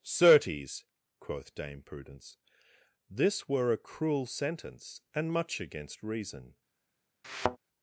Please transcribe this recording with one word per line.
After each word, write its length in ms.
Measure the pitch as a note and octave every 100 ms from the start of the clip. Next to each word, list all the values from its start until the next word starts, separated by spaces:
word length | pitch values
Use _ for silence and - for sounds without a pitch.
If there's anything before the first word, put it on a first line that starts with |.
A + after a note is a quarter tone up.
"Certes," 800 | - - F3 D3+ F#2+ D2 C2+ - _ _ _ _
quoth 340 | - D2 -
Dame 300 | - D2+ C#2+
Prudence, 540 | - D2 C#2 C#2 - - _ _ _ - _ _ _
"this 400 | G2+ F3+ - -
were 240 | C3+ B2
a 60 | A2
cruel 480 | - - D#3 C#3+
sentence, 760 | B2+ - D3 E3+ - B2 - - _
and 180 | D3+ E3
much 300 | E3+ E3 -
against 400 | D#2+ D2+ D2 -
reason. 540 | G#2+ A2+ G2 C#2+ B1+ C#2 _ _ _ _ _ _ - - B2 B2 _ _